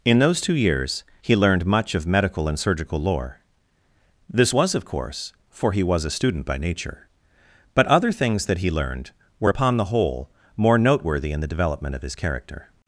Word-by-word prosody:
In 120 -1 +6
those 160 +7 +4
two 180 - 0
years 80 - 0 0.2
he 120 - +3
learned 95 -4 +4
much 110 +3 +1
of 90 -4 -3
medical 95 -4 +1
and 75 -1 -3
surgical 80 -3 -2
lore 75 -6 -3 0.9
this 125 +2 +3
was 165 +9 +3
of 190 - -3
course, - - -7 0.2
for - - -1
he 100 -1 0
was 90 -3 0
a 75 - -4
student - - -1
by 65 - -4
nature; 85 +4 -7 0.7
but 130 - +6
other 215 +8 +5
things 115 - 0
that 100 -3 -1
he 90 -1 -1
learned 65 -5 -5 0.3
were, 100 - +4
upon 120 +6 +3
the 110 -1 -2
whole, 70 - -1 0.2
more 115 +2 +5
noteworthy 80 - +2
in 75 +1 -4
the 80 +1 -6
development 75 -4 -3
of 65 - -9
his - - -8
character. - - -7
95 Hz, 190 wpm, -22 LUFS, 80-115 Hz, 0.9 s, In